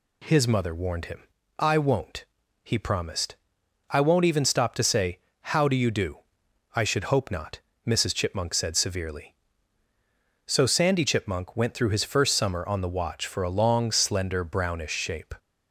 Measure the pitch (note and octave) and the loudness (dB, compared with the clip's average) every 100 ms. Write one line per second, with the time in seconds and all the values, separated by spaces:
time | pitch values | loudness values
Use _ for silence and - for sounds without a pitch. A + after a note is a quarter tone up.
0 | _ _ - D#3 A#2+ G#2+ F2 E2 F2+ F2 | _ _ 2 4 4 2 0 -4 -4 -4
1 | - E2+ _ _ _ - D#3 D#3 C#3+ G#2+ | -6 -12 _ _ _ -2 2 4 4 2
2 | - - - _ _ _ - A#2 - F#2+ | -2 -14 -16 _ _ _ -4 -4 -2 -4
3 | E2 - - - _ _ _ _ _ C#3+ | -2 -6 -8 -10 _ _ _ _ _ 2
4 | D3 F3 F3 D3+ C3 - A#2 - A#2 A#2 | 4 4 4 2 0 0 0 0 0 2
5 | F#2 - _ _ - D#3+ D3 C3 A#2+ G#2 | 0 -4 _ _ -2 2 2 2 0 0
6 | F2 - _ _ _ _ _ - G#2+ A2 | -2 -6 _ _ _ _ _ -2 0 -2
7 | - C#3 - F2 D#2 - _ _ - A2+ | 0 0 0 -8 -8 -16 _ _ -2 0
8 | G2+ - - G2+ F2 - F2 E2 G2 F2+ | 0 -2 -4 -4 -4 -2 -2 -2 -2 -4
9 | D#2+ D2 - _ _ _ _ _ _ _ | -8 -10 -16 _ _ _ _ _ _ _
10 | _ _ _ _ - - C3 - F3 F#3+ | _ _ _ _ -2 2 2 4 2 2
11 | C#3 A2+ - F2+ F#2 - A#2 - A2+ G#2 | 2 0 -2 -6 -6 -4 -4 0 0 0
12 | - C#3 C#3 - G#2 F2 E2+ G2+ F#2 F2+ | 0 0 2 2 0 -2 -2 -2 -2 -2
13 | E2 - - - F2+ F#2+ A2+ A#2 A#2 - | -4 -6 -8 -4 -2 2 2 2 0 0
14 | - G2+ F#2+ F#2 E2 F#2+ F2 E2+ D#2 - | 0 0 0 -2 -2 -2 -2 -4 -6 -6
15 | - E2 - - _ _ _ | -4 -8 -10 -18 _ _ _